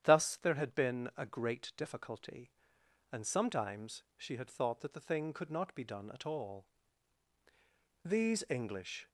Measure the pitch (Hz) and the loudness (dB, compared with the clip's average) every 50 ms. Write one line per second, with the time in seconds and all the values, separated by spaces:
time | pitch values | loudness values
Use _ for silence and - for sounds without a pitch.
0 | - - 156 156 - - - - - 175 156 139 151 123 - - 131 127 123 123 | 12 10 10 10 10 0 -4 0 0 2 2 2 0 0 2 2 2 4 2 0
1 | 120 123 - - 143 104 - 127 117 117 117 120 - - _ - 151 - - 113 | -4 -6 -6 -6 -8 -6 -4 -2 0 0 0 -2 -6 -14 _ -8 -8 -6 -6 -12
2 | - - 117 - - - - 127 120 - _ _ _ _ _ _ _ _ _ _ | -8 -8 -8 -8 -8 -12 -12 -14 -16 -18 _ _ _ _ _ _ _ _ _ _
3 | _ _ - 113 107 - - 185 226 247 - 135 104 101 101 104 110 110 - - | _ _ -10 -6 -6 0 0 2 2 2 0 0 -2 -2 -4 -8 -10 -10 -12 -14
4 | _ _ _ _ - - 139 117 127 - - - 131 120 113 - - - - 156 | _ _ _ _ -10 -8 -8 -8 -8 -10 -2 0 0 0 0 -2 -6 -10 -10 -10
5 | - - 165 156 151 160 147 - 175 151 156 165 190 - - - 127 110 110 101 | -4 -2 -2 -2 -2 -4 -6 -6 -8 -4 -4 -4 -4 -4 -6 -12 -8 -8 -8 -8
6 | 101 107 - 123 - 151 156 147 113 98 98 98 98 _ _ _ _ _ _ _ | -8 -10 -12 -8 -6 -6 -4 -4 -6 -8 -10 -14 -16 _ _ _ _ _ _ _
7 | _ _ _ _ _ _ _ _ _ - _ _ _ _ _ _ _ _ _ _ | _ _ _ _ _ _ _ _ _ -20 _ _ _ _ _ _ _ _ _ _
8 | _ 170 202 220 226 226 226 208 - - 139 123 117 101 101 95 90 - - - | _ 2 2 4 4 4 2 0 0 0 0 0 0 -4 -4 -6 -6 -8 -10 -10
9 | - _ | -10 _